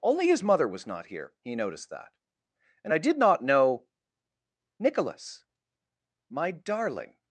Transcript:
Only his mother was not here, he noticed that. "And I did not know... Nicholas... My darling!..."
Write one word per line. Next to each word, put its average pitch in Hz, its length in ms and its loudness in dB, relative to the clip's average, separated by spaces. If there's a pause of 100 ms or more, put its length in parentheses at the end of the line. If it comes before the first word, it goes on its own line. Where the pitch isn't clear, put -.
Only 330 240 2
his 330 160 4
mother 185 240 4
was 95 200 -8
not 90 200 -8
here, 76 260 -12 (100)
he 120 120 -8
noticed 98 340 -6
that. - 220 -14 (720)
"And 208 100 -2
I 160 40 2
did 277 200 0
not 208 260 4
know... 131 420 4 (920)
Nicholas... - 680 -4 (840)
My 156 220 -4
darling!..." 175 680 -6 (120)